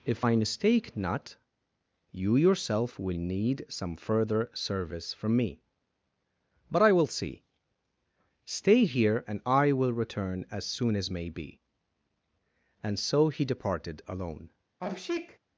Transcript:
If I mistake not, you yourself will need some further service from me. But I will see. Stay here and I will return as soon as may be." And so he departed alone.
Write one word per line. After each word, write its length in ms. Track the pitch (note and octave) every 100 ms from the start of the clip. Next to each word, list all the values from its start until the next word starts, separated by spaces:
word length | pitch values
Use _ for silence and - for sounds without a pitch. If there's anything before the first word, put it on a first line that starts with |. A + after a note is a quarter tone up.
If 200 | - A2+
I 140 | A#2+ A#2
mistake 580 | A2 - G#3 A#3 -
not, 420 | G#2+ F2+ G2+ - - _ _ _ _ _ _ _
you 260 | F#2 F#2+ B2
yourself 640 | F3 F#3+ - G#2+ B2 -
will 180 | F#2+ F2
need 480 | F2 F#2+ A2+ C3+ -
some 260 | - F2+ E2
further 540 | - A2 A2 A2 A#2
service 600 | - - G2 E2+ E2+ -
from 240 | - G#2+ A#2+
me. 240 | A2 - _ _ _ _ _ _ _ _ _ _ _
But 120 | E3
I 100 | G#3+
will 140 | F3+ D3
see. 360 | - E2 - _ _ _ _ _ _ _ _ _ _
Stay 400 | - - - A#3+
here 400 | G3 B2 G#2+ A2 -
and 140 | G#2 B2
I 260 | C3+ C#3+
will 200 | C3+ B2+
return 520 | A#2 A2 - F#2+ F#2 -
as 160 | G#2 -
soon 300 | - A#2+ G#2
as 140 | F#2
may 180 | F2+ E2+
be." 300 | E2 C#2+ - _ _ _ _ _ _ _ _ _ _ _ _
And 160 | G#2+ G2+
so 300 | - C#3+ D#3
he 160 | C#3+
departed 580 | C3+ - G#2+ E2+ - D#2 -
alone. 480 | F#2 F2 D#2 E2 _ _ _ F3 F3+ - E4+ - - _